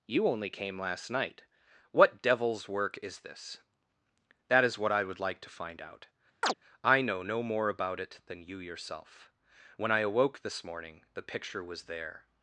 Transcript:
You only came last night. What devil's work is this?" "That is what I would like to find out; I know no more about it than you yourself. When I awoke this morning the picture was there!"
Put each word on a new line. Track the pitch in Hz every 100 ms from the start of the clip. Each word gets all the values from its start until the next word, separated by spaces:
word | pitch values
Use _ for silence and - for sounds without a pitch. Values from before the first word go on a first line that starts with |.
| -
You | 117 214
only | 117 101
came | - 98 95
last | 95 90 -
night. | 127 98 - _ _ _ - _
What | 147 - -
devil's | 120 120 117 107 -
work | 101 101 -
is | 98 -
this?" | - - - - _ _ _ _ _ _ _ _ _
"That | 127
is | 123 104
what | 104
I | 104
would | 95 95
like | 95 92
to | - -
find | 85 85
out; | 80 - - _ _ _ 147 - _ _
I | 117 131
know | 127 92
no | 92 113
more | 117 110 107
about | 95 92 92
it | 92 - _
than | 90
you | 85 95
yourself. | 87 85 - 80 - - - _ _ - - -
When | 110
I | 110
awoke | 107 110 135 -
this | 107 -
morning | 90 85 82 82 _
the | -
picture | - 113 - 104
was | 90 85
there!" | - 85 80 - _ _